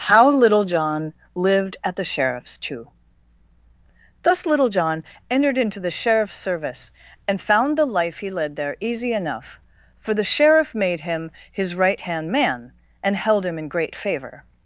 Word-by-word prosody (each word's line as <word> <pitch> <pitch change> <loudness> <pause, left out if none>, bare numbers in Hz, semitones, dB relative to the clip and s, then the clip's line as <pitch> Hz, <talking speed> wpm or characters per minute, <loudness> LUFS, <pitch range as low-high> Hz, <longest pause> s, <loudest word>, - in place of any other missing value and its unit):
How 225 +6 +9
Little 225 -7 +5
John 155 -3 -2 0.2
Lived 195 +1 +1
at 185 - -3
the 195 - -3
Sheriff's 130 -7 -1
too 120 -6 -7 1.4
THUS 355 0 +3
LITTLE 290 -5 +3
JOHN 160 -5 -1 0.3
entered 270 +1 +2
into 215 -5 -1
the 180 -2 -4
Sheriff's 220 +2 +1
service 160 -9 -3 0.4
and 200 -1 0
found 235 +10 +2
the 310 - +4
life 170 - -2
he 200 -1 -7
led 155 -5 -4
there 145 -1 -4
easy 235 +2 -2
enough, 210 -4 -6 0.4
for 215 - -3
the 215 - +1
Sheriff 305 +8 +5
made 185 -7 -1
him 165 -1 -5 0.2
his 190 -3 -3
right 185 +2 +2
hand 165 -1 -5
man 125 - 0 0.3
and 195 0 +1
held 205 0 +1
him 170 -3 -4
in 155 - -8
great 165 +1 -3
favor. - - -6
195 Hz, 165 wpm, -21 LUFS, 165-225 Hz, 1.4 s, How